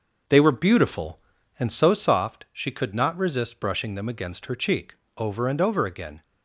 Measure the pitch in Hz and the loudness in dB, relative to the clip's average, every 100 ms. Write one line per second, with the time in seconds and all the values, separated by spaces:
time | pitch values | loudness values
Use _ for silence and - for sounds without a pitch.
0 | _ _ _ 139 151 117 180 233 135 - | _ _ _ 6 6 4 2 4 2 0
1 | 78 - _ _ _ _ 120 - 160 208 | -8 -12 _ _ _ _ -4 4 4 4
2 | - 101 107 _ - - - - 123 104 | 2 2 0 _ -20 -10 -10 -6 -6 -2
3 | 143 175 185 131 117 - 104 90 110 98 | -2 -2 -4 -2 -6 -4 -4 -4 -6 -6
4 | 110 113 87 87 - 120 - 135 - _ | -8 -8 -10 -10 -10 -6 -2 -4 -6 _
5 | _ - 110 101 123 147 196 196 104 90 | _ -6 -6 -2 -4 0 0 0 -4 -6
6 | 80 78 _ _ | -12 -14 _ _